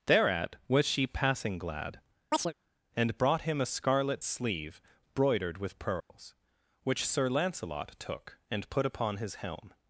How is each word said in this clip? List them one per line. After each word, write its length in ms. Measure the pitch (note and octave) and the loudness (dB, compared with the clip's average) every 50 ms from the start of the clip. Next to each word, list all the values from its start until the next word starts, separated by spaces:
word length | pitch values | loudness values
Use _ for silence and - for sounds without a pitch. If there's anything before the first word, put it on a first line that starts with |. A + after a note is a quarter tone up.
| _ | _
Thereat 480 | - D#3 G#3+ A3 B2 F#2 E2 F2 - - - _ | 6 6 6 6 4 2 2 -2 -4 -6 -20 _
was 180 | - B2 C#3+ D3 | 2 4 4 4
she 200 | - - - C3+ | 2 2 0 0
passing 520 | B2 - - C#3 C3+ C3 - - A2 F#2+ | -2 0 0 2 2 2 0 -2 -4 -4
glad, 420 | E2+ F2+ E2 D2+ D2+ D#2 - - - _ _ _ _ _ _ D4+ D#4+ - E3+ D3+ _ _ _ _ _ _ _ _ | -4 -4 -6 -6 -6 -6 -8 -10 -12 _ _ _ _ _ _ -2 0 0 -4 -6 _ _ _ _ _ _ _ _
and 200 | A#2+ A#2 A#2 G#2+ | 0 0 0 2
brought 260 | _ B2+ C3+ D#3+ D#3 - | _ 4 4 4 2 0
him 180 | D#3+ D3+ C#3+ | -2 0 0
a 40 | B2+ | -2
scarlet 600 | - - - - C3+ C3+ C#3 C#3 C#3 C#3 - - | -2 -4 -2 0 2 2 2 2 0 -2 -4 -6
sleeve 580 | - - - B2 A#2 F#2+ D#2+ D2+ D2+ - - _ _ _ _ _ _ _ | -8 -6 -2 -2 -2 -2 -2 -6 -10 -12 -16 _ _ _ _ _ _ _
broidered 440 | C3+ C3+ C#3 B2 G2+ F#2 F2 D#2+ | 2 4 4 4 2 0 -2 -4
with 220 | F2+ G2+ F#2+ - _ | -4 -6 -6 -6 _
pearls, 560 | - - F#2+ E2+ _ _ - - - - _ _ _ _ _ _ _ _ _ _ _ | -4 -2 -2 -2 _ _ -20 -20 -20 -20 _ _ _ _ _ _ _ _ _ _ _
which 240 | C3 C3 - - | -2 -2 0 -2
Sir 220 | - - C#3+ C3 B2+ | -2 0 2 2 2
Lancelot 720 | B2 C#3 F3 F#3 E3 - - E2+ D2+ D2 - - - _ | 2 2 0 0 -2 -6 -6 -6 -4 -6 -6 -8 -10 _
took, 400 | - - - - _ - - _ _ _ | -8 -8 -8 -8 _ -20 -20 _ _ _
and 200 | - G2+ G2 _ | -4 -4 -4 _
put 180 | - C#3 C3 | -2 -2 -2
upon 300 | C3+ - - A#2+ G#2+ G2+ | -2 -2 -2 -2 -2 -2
his 180 | G2 A2+ G2 - | -4 -6 -8 -8
helm. 380 | - - F#2 D#2+ - - - - _ _ | -8 -8 -8 -8 -8 -12 -20 -20 _ _